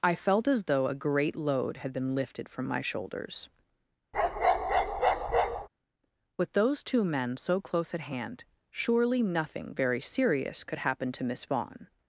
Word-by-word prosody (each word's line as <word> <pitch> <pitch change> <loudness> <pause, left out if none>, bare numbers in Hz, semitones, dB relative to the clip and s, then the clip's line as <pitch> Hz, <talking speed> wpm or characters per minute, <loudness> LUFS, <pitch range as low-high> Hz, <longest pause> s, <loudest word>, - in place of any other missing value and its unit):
I 175 - +5
felt 195 +6 +2
as 265 -7 +4
though 135 -6 +2
a 140 - -2
great 145 +2 +1
load 145 -4 -1
had 135 -1 -7
been 130 0 -2
lifted 135 -2 -4
from - - -6
my - - -1
shoulders. - - -3 2.9
With 180 - 0
those 245 +8 +3
two 245 -4 +2
men 130 -8 -1
so 180 +7 0
close 170 -3 -2
at 170 - -3
hand, 130 -6 -7 0.3
surely 240 +1 +3
nothing 165 -8 -2
very 125 -2 +1
serious 155 - +1
could 155 - -6
happen 130 -2 -1
to 130 - -6
Miss 125 0 -3
Vaughan! - - -4
150 Hz, 150 wpm, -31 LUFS, 130-195 Hz, 2.9 s, I